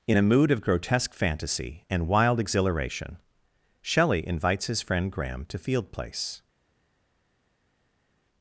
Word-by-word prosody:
In 110 -3 +4
a 100 - +6
mood 135 +8 +6
of 115 - +1
grotesque 110 +7 0
fantasy 80 -2 -3
and 90 -3 -1
wild 115 +6 +4
exhilaration, 95 - -1 0.7
Shelley 80 - +2
invites 90 +3 0
his 115 -3 -1
friend 95 -2 -1
Graham 65 -5 -7
to - - -7
Field 125 -7 -3
Place. - - -7
95 Hz, 120 wpm, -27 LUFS, 85-115 Hz, 0.7 s, a